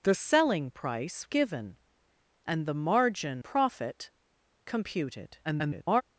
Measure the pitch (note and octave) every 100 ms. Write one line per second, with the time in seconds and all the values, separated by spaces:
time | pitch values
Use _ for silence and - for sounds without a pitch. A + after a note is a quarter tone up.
0 | G3 F#3 - D#4 D#4+ F3+ C3+ - C3+ A#2
1 | D3+ - - C#4+ C4 C#3+ G#2 - _ _
2 | _ _ _ _ - D#3+ D3+ D3 D#3 A3
3 | B3 G3 D3+ B2+ - C#4 C4 - A#2 -
4 | - _ _ _ _ _ - A#3 G3+ F#3
5 | C#3 - - - D#3+ D3+ D3 G#2 - A3+
6 | -